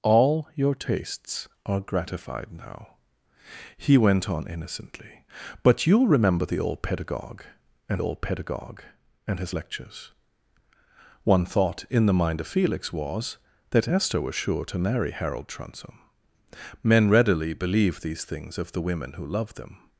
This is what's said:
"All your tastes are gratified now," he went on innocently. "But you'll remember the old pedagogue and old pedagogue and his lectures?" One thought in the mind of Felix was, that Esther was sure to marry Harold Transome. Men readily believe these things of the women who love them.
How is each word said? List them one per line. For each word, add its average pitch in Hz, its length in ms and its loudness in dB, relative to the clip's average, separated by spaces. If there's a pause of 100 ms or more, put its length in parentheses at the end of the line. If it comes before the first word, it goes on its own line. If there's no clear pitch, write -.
"All 131 520 4
your 139 180 0
tastes - 720 -6 (160)
are 98 160 0
gratified 87 720 -6
now," - 460 -16 (800)
he 139 220 6
went 98 280 4
on 80 200 -4
innocently. - 800 -12 (360)
"But - 240 4
you'll 226 220 6
remember 104 360 4
the - 140 -2
old 85 240 -4
pedagogue - 640 -6 (440)
and 92 140 -4
old 87 240 -4
pedagogue - 600 -6 (440)
and 92 140 -2
his 90 160 -6
lectures?" - 600 -10 (1120)
One 92 200 6
thought 90 460 0
in 113 160 4
the 95 100 4
mind 82 240 0
of 80 80 -8
Felix - 420 -2
was, 80 460 -6 (360)
that 117 140 2
Esther - 360 -2
was 67 120 -6
sure 78 300 -4
to - 140 -6
marry 95 320 -2
Harold 67 360 -6
Transome. - 540 -16 (800)
Men 113 280 6
readily 95 420 4
believe 92 480 0
these 80 240 -6
things 78 320 -10
of 87 160 -6
the 90 80 -4
women 82 320 -4
who 78 140 -10
love 107 300 -6
them. - 340 -18 (100)